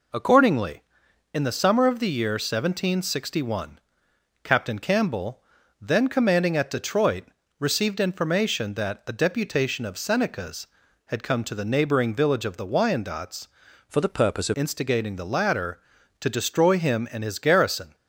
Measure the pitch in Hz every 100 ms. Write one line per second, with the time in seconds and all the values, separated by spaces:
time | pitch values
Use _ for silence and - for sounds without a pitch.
0 | _ 117 - 254 262 131 90 73 _ _
1 | _ _ _ - 135 - 185 226 254 240
2 | - 131 110 107 - 113 160 185 185 185
3 | 180 143 - 165 123 104 73 76 _ _
4 | _ _ _ _ - 127 - 107 - 202
5 | 208 107 98 - _ _ _ _ 101 175
6 | 262 269 226 175 175 160 139 123 - 202
7 | 202 92 - _ _ _ 143 - 214 202
8 | 190 180 156 180 214 - 104 104 101 104
9 | - 113 156 240 208 143 131 - 110 92
10 | - 233 226 - 87 - - _ _ _
11 | _ 120 - 120 113 104 104 135 151 139
12 | 117 107 151 131 110 90 95 143 233 147
13 | 95 78 90 - - _ - - _ 139
14 | - - 107 - - 110 147 - 135 117
15 | 107 95 90 143 208 135 87 - _ _
16 | _ _ 107 117 - - 170 190 165 113
17 | 117 113 107 101 147 170 123 - 85 _